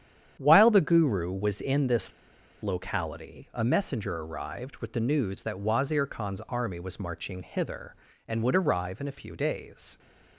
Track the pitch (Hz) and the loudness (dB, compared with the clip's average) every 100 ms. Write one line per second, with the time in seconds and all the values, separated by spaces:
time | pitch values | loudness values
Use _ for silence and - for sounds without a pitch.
0 | _ _ - - 139 170 226 208 147 165 | _ _ -20 -2 6 8 10 6 6 6
1 | 151 98 85 95 104 104 135 139 131 117 | 6 2 0 0 0 0 0 2 2 2
2 | - - _ - _ - 104 92 - 98 | 0 -8 _ -20 _ -6 -2 -2 -2 -4
3 | 82 78 80 82 - - 117 165 - 123 | -4 -8 -12 -14 -12 -2 0 0 0 -4
4 | 98 85 80 76 73 90 131 - 110 117 | -4 -6 -6 -6 -8 -8 -10 -10 -6 -2
5 | 117 151 101 98 110 101 101 113 139 151 | 0 0 0 -4 -6 -4 0 0 0 -2
6 | 139 - 104 95 - 123 117 87 90 - | -2 -4 -4 -4 -4 -4 -4 -4 -8 -6
7 | 90 85 - 92 - - 170 73 - - | -6 -6 -8 -8 -6 -4 -4 -6 -12 -18
8 | - _ - 117 113 170 160 92 90 95 | -20 _ -6 0 2 2 2 0 -2 -6
9 | 139 - 90 90 151 98 - - - - | -8 -8 -12 -4 -2 -2 -10 -10 -10 -10
10 | - _ _ | -16 _ _